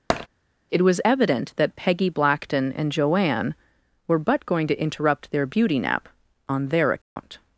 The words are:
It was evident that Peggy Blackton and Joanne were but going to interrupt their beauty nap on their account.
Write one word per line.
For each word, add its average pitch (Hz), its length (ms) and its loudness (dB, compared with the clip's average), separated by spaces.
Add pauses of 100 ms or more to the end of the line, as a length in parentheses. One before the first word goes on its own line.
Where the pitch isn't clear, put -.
(720)
It 175 120 2
was 185 200 4
evident 202 520 2
that - 200 0
Peggy 185 340 0
Blackton 143 640 0
and 151 180 -2
Joanne 147 640 0 (520)
were 165 120 2
but 233 260 0
going 160 220 0
to 147 140 -2
interrupt 151 500 -2
their 143 160 0
beauty 175 320 0
nap 62 300 -4 (380)
on 135 200 -2
their 147 240 2
account. - 480 -10 (180)